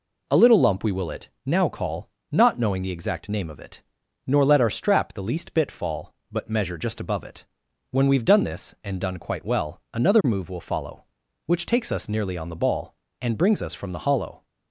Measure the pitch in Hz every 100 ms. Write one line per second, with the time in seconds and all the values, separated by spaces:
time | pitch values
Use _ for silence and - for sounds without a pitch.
0 | _ _ _ 147 240 202 123 95 110 92
1 | 85 73 - _ 131 175 156 - 85 82
2 | - _ _ 156 233 - 110 95 92 85
3 | 98 85 - 104 82 78 80 - _ _
4 | _ _ - 143 139 143 113 - - 180
5 | 90 - 95 156 - - 147 - 85 78
6 | 90 _ _ 107 - 110 101 85 113 -
7 | 87 101 - - _ _ _ _ _ 131
8 | 135 135 113 208 95 80 - - 101 95
9 | 95 92 - 87 104 117 78 - _ 117
10 | 139 214 147 98 90 90 - 82 73 76
11 | _ _ _ _ - - - 240 - 95
12 | - 110 98 90 82 85 127 82 - _
13 | _ _ 123 110 190 214 82 - 95 87
14 | 139 135 82 - _ _ _